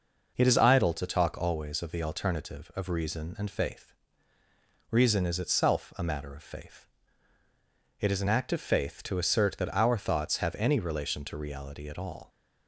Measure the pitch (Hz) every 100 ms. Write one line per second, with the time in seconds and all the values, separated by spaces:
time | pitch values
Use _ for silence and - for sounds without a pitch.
0 | _ _ _ - 127 117 120 131 95 82
1 | 92 95 85 - 85 80 76 73 80 85
2 | 78 - 95 82 - 73 73 - 90 85
3 | 78 82 78 95 104 - 85 - - _
4 | _ _ _ _ _ _ _ _ _ 113
5 | 127 104 90 87 90 - 151 92 - -
6 | 85 73 69 71 - - - - _ _
7 | _ _ _ _ _ _ _ _ _ _
8 | 104 98 98 113 - 165 - 90 69 -
9 | - 92 - - 101 - 90 95 117 117
10 | - 78 76 - 85 - 117 139 85 78
11 | 73 76 71 76 76 69 69 71 73 73
12 | 92 - - _ _ _